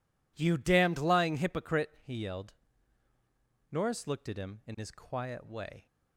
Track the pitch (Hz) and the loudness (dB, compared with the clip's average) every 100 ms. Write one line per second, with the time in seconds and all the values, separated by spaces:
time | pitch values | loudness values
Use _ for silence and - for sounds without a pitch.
0 | _ _ _ - 165 165 143 180 180 160 | _ _ _ 0 2 2 6 6 6 2
1 | 156 180 165 151 175 165 - 160 - - | 4 4 4 0 -2 -2 0 0 0 -8
2 | - 120 104 92 101 _ _ _ _ _ | -8 -6 -4 -6 -10 _ _ _ _ _
3 | _ _ _ _ _ _ _ 147 220 226 | _ _ _ _ _ _ _ -2 -2 -2
4 | - 139 - 95 95 107 - 113 107 - | -4 -4 -4 -6 -6 -10 -12 -10 -10 -12
5 | - 127 127 120 110 110 98 101 _ _ | -8 -6 -6 -10 -10 -10 -10 -12 _ _
6 | _ | _